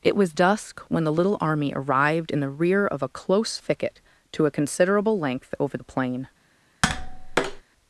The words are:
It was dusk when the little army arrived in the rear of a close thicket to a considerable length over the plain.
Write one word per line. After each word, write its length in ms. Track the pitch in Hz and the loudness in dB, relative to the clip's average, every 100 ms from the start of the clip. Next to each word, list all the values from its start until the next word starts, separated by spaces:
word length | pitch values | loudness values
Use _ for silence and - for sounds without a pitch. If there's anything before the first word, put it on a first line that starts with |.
It 140 | 208 | 2
was 180 | - 185 | 4 0
dusk 460 | 156 180 214 - - - | 4 4 4 -4 -16 -4
when 160 | 165 | 0
the 100 | 156 | 2
little 240 | 156 185 208 | 2 2 2
army 340 | 160 151 143 | 0 2 0
arrived 560 | - 139 131 147 165 160 | -2 0 2 4 2 0
in 80 | 151 | -2
the 100 | 139 | -2
rear 380 | 139 175 196 202 | 0 2 2 0
of 160 | 143 | -2
a 60 | 135 | -6
close 500 | - - 196 226 - | -6 0 2 0 -6
thicket 420 | - 151 - - _ _ _ | -4 -2 -2 -8 _ _ _
to 160 | - 151 | 0 0
a 40 | |
considerable 680 | - 143 - 185 208 208 214 | 2 -2 -2 0 0 0 0
length 340 | 143 127 - - | -2 -4 -8 -6
over 180 | 139 | -4
the 80 | 123 | -4
plain. 460 | - - 127 127 135 _ _ _ _ _ - - - - - - - - _ _ | -6 -4 -2 -4 -8 _ _ _ _ _ -2 -2 -6 -8 -4 -2 -2 -8 _ _